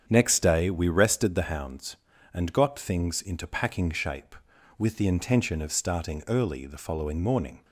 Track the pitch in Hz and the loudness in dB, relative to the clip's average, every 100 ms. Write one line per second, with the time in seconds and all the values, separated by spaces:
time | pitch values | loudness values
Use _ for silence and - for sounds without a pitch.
0 | _ 113 120 - 92 82 90 85 87 85 | _ 4 4 4 4 4 2 2 2 6
1 | 104 - 107 90 82 78 67 67 - - | 4 4 0 0 -2 -6 -6 -10 -12 -14
2 | _ _ - - 87 127 143 - - 87 | _ _ -10 -4 0 2 2 0 -4 -2
3 | 87 - 98 85 80 - 120 - 87 82 | -2 -4 -6 -8 -6 -4 -4 -2 -2 -2
4 | - 69 - - _ _ - - 110 - | -6 -8 -12 -20 _ _ -20 -2 -2 2
5 | 101 90 - 123 120 80 76 - - 87 | 2 2 2 2 2 -4 -4 -4 -2 -2
6 | 82 76 - 120 107 67 67 71 - 80 | -4 -8 -2 -2 -2 -4 -10 -12 -6 -4
7 | 76 78 98 131 71 - _ | -2 -2 0 0 -4 -12 _